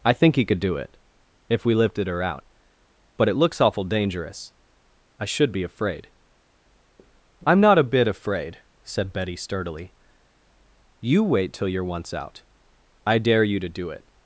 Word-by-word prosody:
'I 120 Hz, -, +5 dB
think 160 Hz, +4 st, +5 dB
he 130 Hz, -4 st, +3 dB
could 90 Hz, -, 0 dB
do 95 Hz, -2 st, -1 dB
it -, -, -11 dB, 0.5 s
if 115 Hz, +1 st, 0 dB
we 115 Hz, -1 st, +4 dB
lifted 110 Hz, -3 st, +1 dB
her 90 Hz, -1 st, -3 dB
out; 90 Hz, -, -5 dB, 0.7 s
but -, -, +4 dB
it -, -, 0 dB
looks -, -, +2 dB
awful 100 Hz, -, +3 dB
dangerous; 95 Hz, -3 st, -4 dB, 0.7 s
I -, -, -5 dB
should 145 Hz, +8 st, +1 dB
be 95 Hz, -, -4 dB
afraid.' 85 Hz, 0 st, -6 dB, 1.4 s
'I'm 170 Hz, +5 st, +6 dB
not 205 Hz, -2 st, +8 dB
a 160 Hz, -, +7 dB
bit 125 Hz, -2 st, +2 dB
afraid,' 100 Hz, -3 st, -4 dB, 0.3 s
said 95 Hz, -2 st, -5 dB
Betty 95 Hz, -2 st, -5 dB
sturdily. 90 Hz, -1 st, -8 dB, 1.1 s
'You 150 Hz, -, +3 dB
wait 95 Hz, -, 0 dB
till 100 Hz, -, -4 dB
you're 95 Hz, 0 st, -3 dB
once 85 Hz, -2 st, -7 dB
out. -, -, -10 dB, 0.6 s
I 110 Hz, +2 st, +4 dB
dare 115 Hz, -1 st, +4 dB
you 100 Hz, -2 st, 0 dB
to 90 Hz, -2 st, -7 dB
do 90 Hz, +1 st, -8 dB
it!' -, -, -14 dB
100 Hz, 170 wpm, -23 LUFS, 90-120 Hz, 1.4 s, not